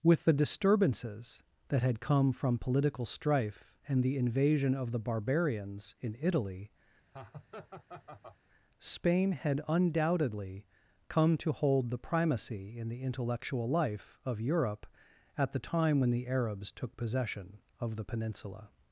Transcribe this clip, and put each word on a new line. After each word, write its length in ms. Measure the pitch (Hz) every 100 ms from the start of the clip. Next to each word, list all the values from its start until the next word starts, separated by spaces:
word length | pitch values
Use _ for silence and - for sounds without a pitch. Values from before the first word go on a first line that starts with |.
With 220 | 165 165
the 80 | -
disturbances 1080 | 147 147 - 196 208 180 120 113 104 120 - _ _ _
that 160 | 135
had 160 | 127 120
come 320 | - 143 135
from 260 | 127 131 120
political 480 | - 131 143 135
strife 720 | 120 - 147 147 107 - - _ -
and 140 | 131
the 160 | 127 139
invasion 560 | 123 120 143 151 135
of 160 | 131 120
the 100 | 117
barbarians 920 | 110 110 107 151 165 107 98 101 - -
in 160 | 120 113
Italy, 520 | 165 170 98 92 101 _ _ _ _ 139 127 147 - 214 - 190 _ 170 - 113 - - _ _ _ _
Spain 540 | - - 175 180 190
had 280 | 160 151 139 -
undoubtedly 1000 | 170 180 156 156 175 135 107 95 95 - _ _ _ _
come 280 | - 160 160
to 140 | 170
hold 380 | 131 143 135 123
the 80 | 120
primacy 800 | - 165 165 120 - 104 98 117
in 100 | 113
the 140 | 120
intellectual 680 | 131 127 120 120 - 127 117
life 520 | 160 135 104 - _
of 160 | 131 110
Europe 460 | 117 170 117 104 - _ _ _ _ -
at 160 | 139
the 60 | 127
time 420 | - 170 160 143
when 120 | 123
the 180 | 120 127
Arabs 420 | 131 113 101 101
took 280 | - 117 -
possession 640 | 117 123 117 104 90 101 _ _
of 160 | 117 110
the 80 |
peninsula. 640 | 110 113 113 107 101 98 107 _ _